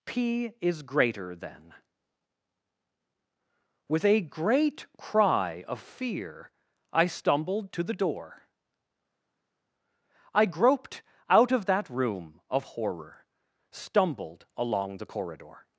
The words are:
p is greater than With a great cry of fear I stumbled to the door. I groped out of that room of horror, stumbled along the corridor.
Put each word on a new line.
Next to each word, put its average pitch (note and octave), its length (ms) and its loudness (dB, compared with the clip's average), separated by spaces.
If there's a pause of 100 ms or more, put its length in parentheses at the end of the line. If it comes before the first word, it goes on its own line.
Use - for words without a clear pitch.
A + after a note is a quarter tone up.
p A#3+ 540 -2
is E3+ 240 -2
greater A#2+ 520 0
than E2 380 -14 (2250)
With D#3+ 160 0
a G#3 180 6
great A3 680 0 (100)
cry G#2 720 2
of A#2 120 -6
fear G2+ 720 -8 (420)
I E3+ 140 4
stumbled F3 640 -2
to F3 120 -4
the F#3 100 -4
door. A2+ 560 -4 (1800)
I A3 140 4
groped G#3 560 0 (260)
out A3 240 6
of A3+ 140 0
that G3 240 0
room G2+ 580 -2
of - 300 -4
horror, F2 480 -6 (440)
stumbled G#2+ 760 -2 (100)
along G2 420 -2
the G#2 80 -10
corridor. D#2+ 600 -10 (120)